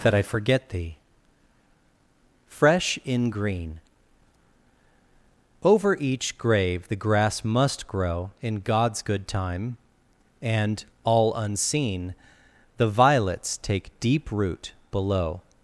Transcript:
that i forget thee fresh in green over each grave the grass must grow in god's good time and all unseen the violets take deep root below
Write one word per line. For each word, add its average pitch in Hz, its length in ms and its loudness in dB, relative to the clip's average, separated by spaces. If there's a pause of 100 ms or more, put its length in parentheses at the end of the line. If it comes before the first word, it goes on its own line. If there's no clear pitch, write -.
that 107 120 4
i 101 80 4
forget 123 460 -2
thee 82 280 -8 (1500)
fresh - 580 2
in 123 240 0
green 92 520 -4 (1800)
over 196 360 4
each 131 380 -4
grave 95 500 2
the 107 80 -4
grass 104 480 0
must 123 440 0
grow 90 420 -2 (120)
in 110 180 -4
god's 110 420 0
good 98 260 -4
time 95 520 -4 (640)
and 107 420 0 (220)
all 113 300 4
unseen 104 800 -4 (640)
the 117 120 2
violets 113 680 2
take - 440 -4
deep 131 320 0
root 101 400 -4 (180)
below 95 520 -2 (220)